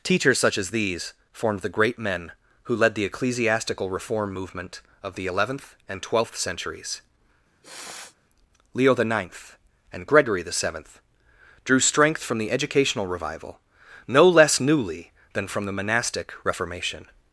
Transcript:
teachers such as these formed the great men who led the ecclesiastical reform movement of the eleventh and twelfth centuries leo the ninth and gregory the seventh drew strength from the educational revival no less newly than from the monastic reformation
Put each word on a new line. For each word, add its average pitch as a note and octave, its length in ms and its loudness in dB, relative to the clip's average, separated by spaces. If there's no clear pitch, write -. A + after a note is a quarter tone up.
teachers D3+ 360 2
such A2+ 180 2
as F#2 140 -4
these G2 420 -4
formed G#2 300 -2
the G#2 80 -4
great G#2+ 300 0
men F2+ 320 -6
who B2 120 -2
led A2 200 4
the G#2 100 -2
ecclesiastical A2+ 840 -2
reform G2+ 440 -4
movement F#2 480 -10
of F#2+ 120 -10
the F#2+ 120 -6
eleventh G#2 500 -4
and F#2+ 140 -8
twelfth - 360 -2
centuries - 640 -8
leo B2+ 220 6
the A2+ 100 2
ninth G#2+ 520 -4
and F2+ 140 -10
gregory A#2 380 4
the E2+ 100 -8
seventh - 480 -6
drew C3 160 4
strength D3+ 420 2
from A#2+ 140 -4
the A2 140 -4
educational C3+ 560 0
revival E2 520 -8
no C#3+ 220 8
less D#3 320 6
newly A#2+ 500 0
than G2 160 -4
from G2+ 160 -4
the G2 80 -4
monastic G2+ 600 -2
reformation F2 600 -6